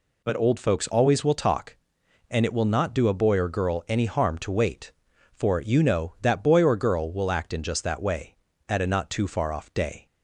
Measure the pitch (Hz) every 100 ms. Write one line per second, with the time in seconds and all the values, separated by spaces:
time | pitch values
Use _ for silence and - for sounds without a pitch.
0 | _ _ - 120 117 123 - 95 - 113
1 | 135 139 147 147 113 73 - _ _ _
2 | _ _ _ 120 113 117 107 110 160 127
3 | 113 95 110 98 87 87 90 85 - 113
4 | 117 - 107 80 - 98 107 - - _
5 | _ _ _ _ 110 87 71 131 156 85
6 | 85 - 117 101 147 170 165 107 120 85
7 | 80 95 95 87 - 82 78 78 87 78
8 | 98 80 - _ _ _ - 101 92 95
9 | - - 98 - 80 76 - - 76 -
10 | _ _